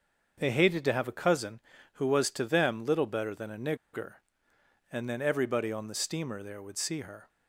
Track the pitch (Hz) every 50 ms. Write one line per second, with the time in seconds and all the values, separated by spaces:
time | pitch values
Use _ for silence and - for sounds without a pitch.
0 | _ _ _ _ _ _ _ - 151 139 113 143 175 190 170 160 127 135 117 127
1 | 123 123 - - - 175 175 143 113 104 110 110 _ _ - - - _ _ -
2 | 139 131 139 143 131 - - - 127 110 156 170 160 131 113 110 113 135 156 165
3 | 143 110 104 110 110 110 101 - 113 107 107 107 120 151 156 151 _ _ - 117
4 | 110 - - - _ _ _ _ _ _ _ _ _ _ _ _ _ _ - 120
5 | 120 123 120 120 139 147 147 139 131 117 120 117 113 110 110 110 107 107 104 -
6 | - - - 160 160 135 110 101 101 101 101 101 98 101 101 - - - 165 151
7 | 107 95 101 107 - _ _ _ _